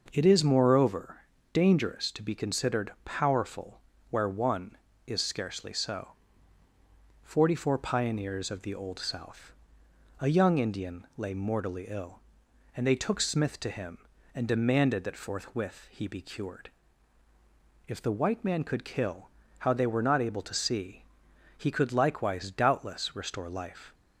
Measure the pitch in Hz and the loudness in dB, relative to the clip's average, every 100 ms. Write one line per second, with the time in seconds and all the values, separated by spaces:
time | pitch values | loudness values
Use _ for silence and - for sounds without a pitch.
0 | - 147 170 196 151 131 127 131 127 95 | -2 4 6 8 8 6 8 8 6 2
1 | - - _ _ _ 160 190 170 117 - | -10 -20 _ _ _ 4 6 6 4 -4
2 | - - 107 107 107 - 127 117 98 - | -8 -6 -8 -4 -4 -2 0 0 -4 -10
3 | - - 143 131 104 - - - _ _ | -10 0 2 2 0 -8 -14 -20 _ _
4 | - 117 104 98 123 101 92 - _ _ | -4 0 0 0 -2 -2 -6 -18 _ _
5 | - 104 - - 92 - 98 - - 98 | -8 -4 -4 -6 -8 -8 -10 -8 -6 -8
6 | - - _ _ _ _ _ _ _ - | -10 -20 _ _ _ _ _ _ _ -20
7 | - - - 151 160 165 147 135 - 123 | -20 -20 -4 2 4 4 0 -2 0 -2
8 | 120 107 98 95 95 98 104 98 95 92 | 0 -2 -4 -6 -6 -8 -8 -8 -8 -8
9 | - 90 85 - - - - - - _ | -8 -8 -14 -18 -20 -20 -20 -20 -20 _
10 | - - 139 165 185 160 113 101 92 87 | -20 -4 2 4 6 4 0 -2 -8 -10
11 | - - 101 95 101 110 92 90 101 104 | -14 -8 -6 -4 -2 -2 -2 -8 -8 -8
12 | 90 - - _ _ _ _ - 127 131 | -8 -14 -20 _ _ _ _ -2 2 2
13 | - 196 - 151 151 - 113 107 90 - | 0 -2 0 0 0 -2 -8 -8 -10 -12
14 | - _ - - 117 113 120 135 139 104 | -20 _ -14 -6 0 2 4 4 4 2
15 | 95 - - 98 - 120 95 - - - | -4 -8 -8 -8 -6 -6 -6 -10 -20 -8
16 | 104 98 - - 95 90 - _ _ _ | -8 -8 -12 -8 -8 -10 -20 _ _ _
17 | _ _ _ _ _ _ _ _ - 123 | _ _ _ _ _ _ _ _ -12 -6
18 | 120 104 170 226 196 175 147 127 - - | -4 0 0 0 -2 -2 -2 -4 -4 -2
19 | 107 87 - - _ - 131 123 123 113 | -2 -4 -16 -20 _ -4 -2 2 0 2
20 | 120 143 117 104 - - - 117 92 - | 2 2 0 -4 -6 -4 -2 -2 -4 -14
21 | - _ - - - - 147 - 131 123 | -20 _ -20 -20 -20 -6 -4 0 2 4
22 | 143 - 107 92 98 95 123 131 107 90 | 2 2 -4 -4 -8 2 2 2 -4 -8
23 | - 98 - - 87 92 87 - - _ | -8 -6 -8 -8 -8 -8 -8 -14 -20 _
24 | _ _ | _ _